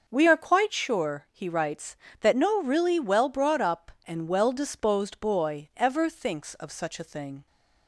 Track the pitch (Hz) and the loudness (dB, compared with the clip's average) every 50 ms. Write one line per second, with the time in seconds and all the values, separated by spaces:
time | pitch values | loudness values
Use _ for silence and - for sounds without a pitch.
0 | _ _ 220 262 320 339 320 320 - - 359 381 427 415 - - - - 233 185 | _ _ 2 4 6 6 6 4 4 2 4 4 4 0 -2 -6 -2 -2 0 0
1 | 156 151 147 143 _ _ _ _ 196 175 165 165 156 147 156 - - - - _ | 0 -2 -4 -8 _ _ _ _ -8 -4 -2 -2 -2 -2 -4 -8 -12 -18 -18 _
2 | - - - _ - 220 - 247 311 403 440 415 330 247 277 330 349 359 349 339 | -20 -20 -16 _ 2 2 4 4 2 2 2 0 0 2 2 2 2 2 0 0
3 | 277 190 196 214 254 285 254 269 277 294 311 277 220 175 170 - _ - - _ | 2 2 2 4 2 2 0 0 0 0 2 2 0 0 -2 -4 _ -20 -20 _
4 | _ - 165 165 160 160 180 190 214 247 262 254 294 - - _ - 214 208 202 | _ -10 -8 -8 -4 -2 2 2 2 2 0 -2 -6 -8 -6 _ 0 2 2 2
5 | 202 196 - _ - 214 208 185 156 156 151 147 151 _ _ - 226 262 254 311 | -2 -4 -8 _ -4 -2 0 0 0 -2 -4 -8 -12 _ _ 0 0 0 2 0
6 | 320 320 - - - 240 160 151 - - - - 160 151 - - 175 160 - - | -2 -2 -4 -6 -6 -6 -6 -6 -10 -14 -14 -14 -14 -14 -10 -8 -8 -8 -8 -10
7 | 165 - - 151 143 139 139 139 143 _ _ _ _ _ _ _ _ | -14 -10 -10 -10 -10 -10 -12 -14 -16 _ _ _ _ _ _ _ _